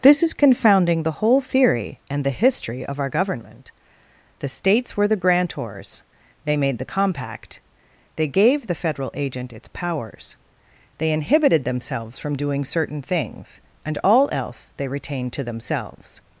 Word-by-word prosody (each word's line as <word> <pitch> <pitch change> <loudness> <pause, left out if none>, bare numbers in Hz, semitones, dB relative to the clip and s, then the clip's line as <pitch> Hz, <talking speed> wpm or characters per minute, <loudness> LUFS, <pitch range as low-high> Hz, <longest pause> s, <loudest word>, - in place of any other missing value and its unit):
This 290 +5 +9
is 330 - +8
confounding 195 - +4
the 160 -1 -3
whole 240 +6 +3
theory 255 - +1
and 145 0 -3
the 140 -1 -1
history 130 - +3
of 140 - -7
our 140 -1 -2
Government. 185 - -5 0.7
The 140 - -4
States 210 - +2
were 205 0 +3
the 215 0 +1
grantors; 180 -1 -1 0.4
they 150 -1 0
made 135 -4 -1
the 130 - -7
compact; 190 -9 -4 0.5
they 160 - 0
gave 230 - +3
the 180 - -2
Federal 150 -6 -4
agent 130 -3 -5
its 110 - -13
powers; 165 - -5 0.6
they 160 0 0
inhibited 165 - +2
themselves 120 -1 -3
from 145 -1 -4
doing 140 0 -2
certain 150 -1 -1
things, 160 - -5 0.2
and 155 -1 -4
all 245 +8 +5
else - - -3
they 140 - -4
retained 130 -2 -5
to 140 - -3
themselves. 115 -2 -4
155 Hz, 155 wpm, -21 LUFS, 135-200 Hz, 0.7 s, This